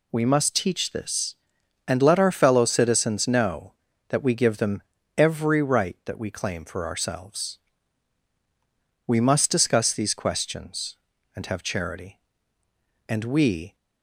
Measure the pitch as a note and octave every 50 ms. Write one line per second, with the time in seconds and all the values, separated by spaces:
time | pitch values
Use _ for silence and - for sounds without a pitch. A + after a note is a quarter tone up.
0 | _ _ - A#2 A#2 B2 C#3 D3 C#3+ - - - - G3 F3 - - - - -
1 | - - - - - - - _ _ _ _ _ _ _ _ _ _ - C3 B2+
2 | C3+ D3 E3+ F#3 F#3+ F#3+ - - D#3 C3+ B2+ B2 A#2+ - - - A#2+ A#2 A2+ -
3 | - A#2 G#2+ G2+ - B2+ B2 B2 A2+ F#2+ E2 D2 D2+ - _ _ _ _ _ _
4 | _ _ - - D3 C3 A#2 A2+ B2 A#2 G#2+ - A2+ G2+ G2+ F2+ _ _ _ _
5 | _ _ _ - D3+ D#3+ D#3+ D3+ D#3 D3+ D#3 D3+ D3 C3 C3 A#2 G2 F2+ - _
6 | _ - - G#2 A2+ G#2 - - - G2+ F2 E2+ D#2+ - - G2 E2+ E2 E2 -
7 | - - F2 E2 F2+ G#2+ _ - - - - _ _ _ _ _ _ _ _ _
8 | _ _ _ _ _ _ _ _ _ _ _ _ _ _ _ _ _ _ _ _
9 | _ - A#2+ A2+ A#2 C3 C#3+ D3 - - - F3 - - - A#2 A2 - - -
10 | A2 G2 - - - F#2+ F2 - - - - F#2 G2 F#2+ - - - - - _
11 | _ _ _ _ _ _ _ G#2 F#2+ - G2+ F2 - - - G#2 F2 E2+ E2+ F2
12 | F2+ F#2+ _ _ _ _ _ _ _ _ _ _ _ _ _ _ _ _ _ _
13 | _ - A#2 A2 A2+ A#2+ C3 D#3 D3+ A#2+ F#2 E2 E2+ G2 _ _ _ _ _ _